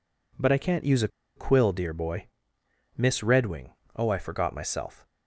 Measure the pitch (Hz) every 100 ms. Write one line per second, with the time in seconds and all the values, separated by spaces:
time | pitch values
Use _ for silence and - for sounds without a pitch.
0 | _ _ _ - 123 - - 175 - 131
1 | 110 _ _ _ - 131 110 92 87 80
2 | 82 82 - _ _ _ _ _ _ -
3 | 123 - 107 131 113 78 65 _ _ -
4 | 113 95 - 87 85 - 76 - 52 -
5 | _ _